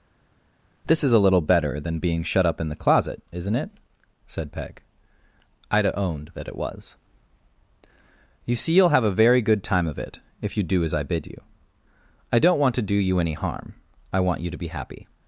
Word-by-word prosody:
"This 160 0 +4
is 135 -4 +3
a 115 - +7
little 95 -3 +5
better 75 -3 +1
than 80 +1 -4
being 85 -1 -1
shut 95 +2 +1
up 85 - -1
in 80 - -2
the 75 - -6
closet, - - +1
isn't 90 +6 -3
it?" - - -3 0.6
said 75 -2 -7
Peg. - - -10 0.9
Ida 105 -2 +2
owned 80 -6 -4
that - - -9
it - - -9
was. - - -8 1.5
"You 120 - 0
see 160 +8 +4
you'll 185 -1 +6
have 130 -6 +4
a 105 - +3
very 115 +5 +5
good 105 -2 +1
time 90 -4 +1
of 75 - -7
it, - - -8 0.2
if - - -5
you 105 - +1
do 90 -1 0
as 80 - -2
I 75 - 0
bid 80 +1 -3
you. - - -14 0.9
I 120 - +5
don't 175 +2 +4
want 130 -4 +2
to 125 - 0
do 100 -1 -2
you 95 -2 +1
any 85 -3 0
harm. 75 - -6 0.4
I 95 - +1
want 90 -3 0
you 90 - -4
to 90 - -8
be 85 - -6
happy." 80 -4 -10
95 Hz, 205 wpm, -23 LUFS, 80-110 Hz, 1.5 s, a